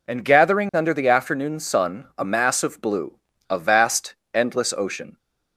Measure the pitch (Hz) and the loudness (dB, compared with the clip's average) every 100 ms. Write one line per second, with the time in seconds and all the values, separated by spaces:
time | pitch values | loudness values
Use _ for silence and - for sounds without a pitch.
0 | - 123 110 143 165 202 202 170 160 147 | -10 -8 6 6 6 2 -2 -2 -2 0
1 | 131 127 - 143 143 156 - 104 90 98 | 2 2 0 -6 -6 -8 -2 -2 -2 -6
2 | - - 98 110 123 - 156 - 113 101 | -18 -10 -2 0 0 -2 -6 -6 -4 -4
3 | 76 _ _ _ _ 92 82 110 113 - | -6 _ _ _ _ -4 2 4 4 0
4 | - _ _ 110 120 123 117 - 98 - | -8 _ _ -2 -2 -2 -4 -4 -6 -6
5 | - _ _ _ _ | -14 _ _ _ _